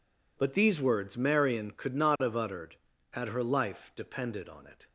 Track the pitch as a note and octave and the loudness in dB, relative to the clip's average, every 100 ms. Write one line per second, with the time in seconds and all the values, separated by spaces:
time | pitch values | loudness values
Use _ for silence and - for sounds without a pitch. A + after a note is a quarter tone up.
0 | _ _ _ _ B2+ F#3 G#3+ D#3+ C3 A2 | _ _ _ _ -2 4 4 4 2 2
1 | G2 A#2+ C3+ D3+ C#3 A2+ G#2 - C#3 C3 | -2 -2 2 4 2 0 -6 -6 -6 2
2 | D#3 D3 B2+ A2+ A2 F#2 E2 - _ _ | 2 4 0 0 -4 -6 -10 -18 _ _
3 | _ - A#2 A#2 A#2+ C3+ A2 F#2 - - | _ -6 -4 -2 0 0 0 -6 -14 -12
4 | G#2 - B2 G#2 E2 D#2 C#2 C#2 - | -10 -6 -6 -6 -10 -16 -20 -20 -20